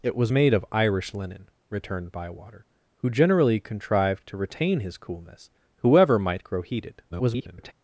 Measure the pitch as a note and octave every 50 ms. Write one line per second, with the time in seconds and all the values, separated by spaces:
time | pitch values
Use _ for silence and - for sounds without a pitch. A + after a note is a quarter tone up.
0 | - B2 - B2 A#2+ A2 B2+ C3+ D3 C#3 A#2 G2 G2+ _ - A2 A2 A2 G2 F#2+
1 | - - - G2+ F#2+ F#2 F#2+ F#2+ F#2+ _ _ _ _ _ G#2+ G2+ - - G2+ F2+
2 | F2 F2 - F2 F2 E2+ F2+ F2 F2 - G#2+ G#2 _ _ _ _ _ _ _ _
3 | - B2+ A#2 B2+ D#3 F3+ F#3+ F3+ D3+ B2 A2+ G#2+ _ - A2 G2+ - - A2 G2
4 | F#2+ F#2+ F#2+ - _ - - G2 G2 - - - D#3+ F3+ G3 C#3 G2 F2+ F#2 -
5 | - - F2 E2+ E2+ - - _ - _ _ _ _ _ _ _ - A#2+ C#3 F3
6 | F#3+ C#3+ B2 G#2 G2 F2+ F2 F#2 _ - - F2+ F2+ - B2 A2+ - - - -
7 | _ _ F2 F2 B2+ A#2+ A2 B2+ - - F2 F#2+ - - _ _